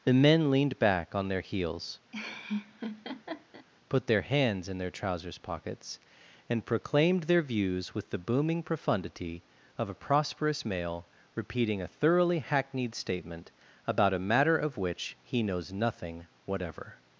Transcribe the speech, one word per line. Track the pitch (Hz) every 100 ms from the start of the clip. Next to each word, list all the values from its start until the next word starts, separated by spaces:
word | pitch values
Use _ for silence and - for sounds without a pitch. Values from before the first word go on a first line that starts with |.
The | -
men | 127 143 165 151
leaned | 135 143 -
back | 107 92 82
on | 101 98
their | 95
heels, | - 101 85 85 - - _ 214 - - - 208 - - 226 - 240 254 - 320 _ - - _ _
put | 131 -
their | 104
hands | 87 143 127 98 90
in | 92
their | 90
trousers | - 101 90 87 -
pockets, | - 82 98 104 - - _ - - - _
and | 117 -
proclaimed | 113 - 147 165 185
their | 156 175
views | 147 110 95 92 92
with | 107 -
the | 98
booming | 87 123 156 165
profundity | - 160 - 107 87 - 85 85 _ _ - -
of | 104
a |
prosperous | 92 - 143 151 - 151 147
male | 110 92 85 85 - _ _ -
repeating | 104 123 110 101
a | 90
thoroughly | _ 156 175 175 175
hackneyed | - 143 131 131 123
statement | - - 92 87 85 85 _ - - -
about | 107 98
a | 92
matter | 92 120 151 160
of | 151 113
which | 92 87 - -
he | - 123
knows | 107 90 87
nothing | 98 113 - 85 82 87 _
whatever. | - 98 85 - - - _